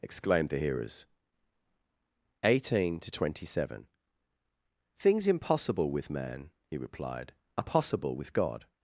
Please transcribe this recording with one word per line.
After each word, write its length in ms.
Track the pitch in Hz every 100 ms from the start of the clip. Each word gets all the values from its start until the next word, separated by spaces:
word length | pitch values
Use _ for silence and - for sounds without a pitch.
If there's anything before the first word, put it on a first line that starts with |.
exclaimed 480 | - - 98 87 76
the 100 | 71
hearers. 500 | 73 64 55 - - _ _ _ _ _ _ _ _ _ _ _ _ _
Eighteen 580 | 107 131 - 110 90 85
to 100 | -
twenty 420 | - 80 80 82
seven 340 | 85 64 55 - _ _ _ _ _ _ _ _ _ _ _
"Things 300 | 196 214 196
impossible 640 | 175 - 160 - 92 78
with 200 | 71 -
man," 400 | 71 65 64 71 _ _
He 80 | 73
replied, 540 | 64 - 67 62 64 _ _ -
"are 80 |
possible 540 | - 160 - 101 73 64
with 160 | 71
God." 340 | - 82 57 - _